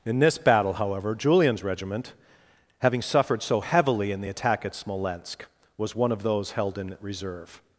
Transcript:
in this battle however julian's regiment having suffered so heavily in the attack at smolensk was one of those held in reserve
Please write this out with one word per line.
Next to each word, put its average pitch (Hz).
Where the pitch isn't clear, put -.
in 117
this 151
battle 104
however 101
julian's 135
regiment 95
having 123
suffered 131
so 113
heavily 120
in 98
the 98
attack 107
at 98
smolensk 95
was 107
one 117
of 101
those 104
held 98
in 95
reserve 92